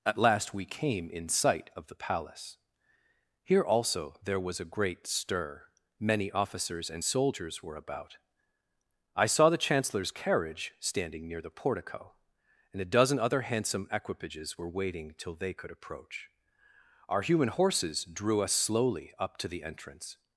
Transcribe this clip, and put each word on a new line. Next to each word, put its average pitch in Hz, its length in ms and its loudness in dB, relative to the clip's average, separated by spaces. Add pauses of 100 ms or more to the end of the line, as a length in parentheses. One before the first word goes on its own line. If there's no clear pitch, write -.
At 107 140 2
last 104 360 6
we 98 120 -4
came 92 460 -2
in 82 180 -8
sight - 460 2
of 85 120 -12
the - 80 -16
palace. - 600 -6 (880)
Here 190 200 6
also 92 600 2
there 98 160 0
was 90 200 -4
a 87 60 -6
great 90 400 -2
stir. 78 640 -4 (320)
Many 107 320 0
officers 90 580 -2
and 80 160 -6
soldiers 131 580 -2
were 78 140 -10
about. - 420 -12 (1000)
I 101 100 6
saw 156 240 6
the 170 80 4
chancellor's 131 540 0
carriage 92 680 -2
standing 80 480 -4
near 82 140 -6
the 80 80 -12
portico, - 640 -4 (580)
and 98 100 -6
a 90 100 -4
dozen 127 280 6
other 123 220 2
handsome 107 500 -2
equipages 80 680 -6
were 87 120 -8
waiting 85 480 -6
till 85 180 -8
they 92 180 -6
could 85 180 -12
approach. - 580 -14 (800)
Our 98 120 4
human 151 280 4
horses 165 560 2
drew 104 340 0
us 98 140 2
slowly 110 680 2
up - 200 -4
to 95 100 -6
the 82 160 -8
entrance. - 540 -12 (180)